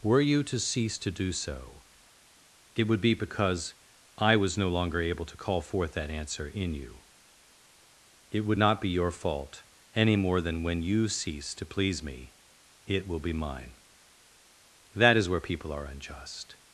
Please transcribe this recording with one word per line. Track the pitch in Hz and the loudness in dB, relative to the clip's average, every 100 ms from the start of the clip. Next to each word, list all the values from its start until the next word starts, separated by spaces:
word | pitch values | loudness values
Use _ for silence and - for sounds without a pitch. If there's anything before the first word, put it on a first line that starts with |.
Were | 107 131 | 6 4
you | 147 147 | 6 2
to | 139 120 | 2 -2
cease | - 127 113 - | -2 0 -2 -2
to | 107 | -6
do | 85 92 | -2 -2
so, | 87 - 65 64 - - - - - - - - - - | -2 -6 -8 -12 -20 -20 -20 -20 -20 -20 -20 -20 -20 -8
it | - 110 | -2 2
would | 110 | 4
be | 117 | 4
because | 110 104 - 98 90 82 - - - - - | 2 -2 0 0 0 -4 -12 -20 -20 -20 2
I | 107 | 6
was | 113 98 101 | 6 4 2
no | 92 | 2
longer | 87 87 82 | 2 0 0
able | 85 85 | 0 -2
to | 85 - | -6 -8
call | - 92 | -2 -2
forth | - 98 85 | 0 -2 -2
that | 87 76 | -2 -4
answer | 78 76 - 73 | -6 -6 -8 -6
in | 101 90 | -4 -4
you. | 76 62 - - - - - - - - - - - - - - | -4 -10 -16 -20 -20 -20 -20 -20 -20 -20 -20 -20 -20 -20 -20 -6
It | 104 | -4
would | 104 104 | 0 4
not | 104 110 | 4 4
be | 98 | 0
your | 90 87 | 0 0
fault | - 87 71 69 - - - - | -2 -4 -4 -8 -16 -20 -20 -6
any | 110 110 104 | 2 4 4
more | 92 90 | 4 2
than | 85 82 | 0 -2
when | 85 85 | -2 -2
you | 82 110 110 | 0 0 0
cease | - - 73 - - | -2 -6 -8 -10 -12
to | - | -8
please | - 98 82 | 0 0 0
me | 76 64 64 - - - - - - | -8 -12 -16 -20 -20 -20 -20 -20 -4
it | 98 92 | -4 -2
will | 82 | -4
be | 85 | -2
mine. | 80 76 65 62 - - - - - - - - - - - - 98 | -2 -4 -6 -12 -18 -20 -20 -20 -20 -20 -20 -20 -20 -20 -20 -14 6
That | 120 113 | 8 8
is | 90 | 4
where | 87 | -2
people | - 82 78 | -2 -6 -4
are | 73 73 | -8 -8
unjust." | 71 - 71 - - - - - | -12 -12 -14 -14 -16 -18 -20 -20